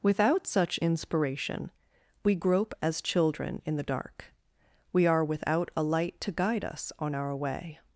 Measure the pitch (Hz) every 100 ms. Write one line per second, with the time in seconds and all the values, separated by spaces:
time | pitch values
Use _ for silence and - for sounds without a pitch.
0 | 202 202 214 370 - 202 175 - 170 165
1 | - 160 143 135 - - - _ _ _
2 | _ _ 208 185 185 185 214 - 160 160
3 | - 180 160 151 131 123 - 151 143 131
4 | - - - _ _ _ _ _ _ 185
5 | 170 160 156 156 - 160 175 - 151 160
6 | 170 _ - 170 190 233 - - - -
7 | 151 143 139 139 139 131 165 151 _